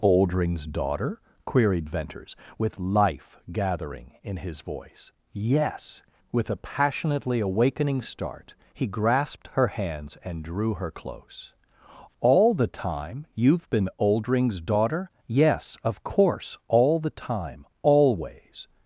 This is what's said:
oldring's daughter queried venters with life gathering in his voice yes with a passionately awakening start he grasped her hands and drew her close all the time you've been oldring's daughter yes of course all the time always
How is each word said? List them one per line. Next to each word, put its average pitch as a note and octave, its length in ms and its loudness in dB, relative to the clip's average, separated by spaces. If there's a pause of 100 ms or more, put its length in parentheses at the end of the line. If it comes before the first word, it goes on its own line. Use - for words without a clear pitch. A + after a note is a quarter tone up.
oldring's F2+ 600 2
daughter D2+ 560 -4 (240)
queried G2 420 2
venters D#2 480 -8 (220)
with A2 220 -4
life F#2 580 0 (140)
gathering D#2 720 -4
in G2 140 -6
his D#2+ 240 -8
voice - 500 -12 (200)
yes A#2+ 720 -4 (300)
with A#2+ 180 -2
a G#2+ 60 -2
passionately C#3+ 840 -2
awakening B2+ 640 0
start - 540 -10 (180)
he B2+ 140 -4
grasped A2+ 680 -2
her C3 120 4
hands D#2 560 -6
and E2 220 -8
drew G2 300 -2
her E2+ 140 -6
close - 640 -14 (680)
all F3+ 320 6
the C3 160 2
time E2+ 680 -6
you've C3+ 340 4
been G2+ 280 2
oldring's A2 640 2
daughter A2+ 480 0 (160)
yes C3 580 0
of A2 200 -2
course - 640 0
all C3+ 320 4
the D#3 180 -4
time E2+ 480 -6 (160)
always C#3+ 840 2 (200)